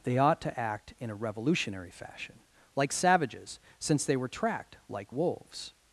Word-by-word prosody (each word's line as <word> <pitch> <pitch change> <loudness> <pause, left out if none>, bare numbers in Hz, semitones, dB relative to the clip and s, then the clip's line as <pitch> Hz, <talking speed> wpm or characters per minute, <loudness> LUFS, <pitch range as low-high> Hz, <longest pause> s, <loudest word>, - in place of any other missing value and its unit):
They 125 -1 +1
ought 145 +4 +6
to - - -5
act 105 -3 -4
in 120 - -7
a 105 - -7
revolutionary 110 - -1
fashion, - - -12 0.4
like 140 0 +2
savages, 185 0 +3 0.2
since 150 -4 +2
they 145 -3 +3
were 130 0 -2
tracked 225 - -3
like - - -9
wolves. - - -3
130 Hz, 160 wpm, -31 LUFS, 110-150 Hz, 0.4 s, ought